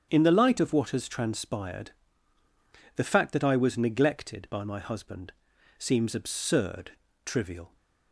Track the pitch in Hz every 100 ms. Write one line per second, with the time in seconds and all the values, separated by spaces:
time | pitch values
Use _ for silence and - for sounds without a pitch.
0 | _ 156 160 180 254 247 156 151 120 131
1 | - - 113 110 - 107 95 98 104 _
2 | _ _ _ _ _ _ _ - - -
3 | - 202 - 147 139 131 127 113 117 110
4 | 143 139 - 101 - 104 104 101 - 110
5 | - 92 90 _ _ _ _ _ - 123
6 | 113 113 - - - 156 92 - - _
7 | _ _ - 135 95 87 85 _ _ _
8 | _